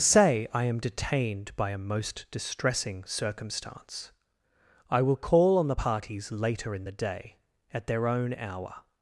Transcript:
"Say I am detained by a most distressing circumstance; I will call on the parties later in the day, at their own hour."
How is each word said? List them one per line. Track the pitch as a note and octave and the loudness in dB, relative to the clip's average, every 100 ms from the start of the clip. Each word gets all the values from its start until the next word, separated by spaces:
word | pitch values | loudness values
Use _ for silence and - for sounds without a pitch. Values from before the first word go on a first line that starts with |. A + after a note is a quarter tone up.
"Say | - G#3+ F#3+ A#2 A2+ | 8 8 6 4 0
I | A#2+ | 0
am | A#2+ A#2 | 0 0
detained | A#2 - - C#3+ A#2 G2 G2+ | -2 -4 -2 0 0 -4 -8
by | - G2+ | -4 -2
a | G2 | -2
most | G2 G#2+ G#2+ - - | -2 -2 -2 -8 -10
distressing | - - - C3 A#2 A2 F#2 | -8 -8 -2 0 0 -4 -8
circumstance; | F#2 - G#2+ G#2 A2 - - - - - - _ _ _ _ _ _ _ _ | -8 -4 -4 -4 -8 -8 -8 -14 -14 -14 -14 _ _ _ _ _ _ _ _
I | B2+ | 2
will | C3 | 2
call | C3+ - E3+ F3+ F#3+ | 2 6 6 8 6
on | D3+ | 2
the | |
parties | C3 B2 G#2+ - G2+ - | 0 0 -2 -4 -10 -8
later | G#2+ A2+ A2+ A#2 | -2 -2 -2 -6
in | G2+ | -8
the | G2 | -8
day, | G2+ G#2 F2+ - _ _ _ _ | -4 -4 -4 -10 _ _ _ _
at | A#2+ - | -8 -2
their | A2+ A#2 | 0 2
own | B2 B2 | 2 -2
hour." | B2 A2 F#2 F2+ - _ _ | -4 -6 -6 -8 -12 _ _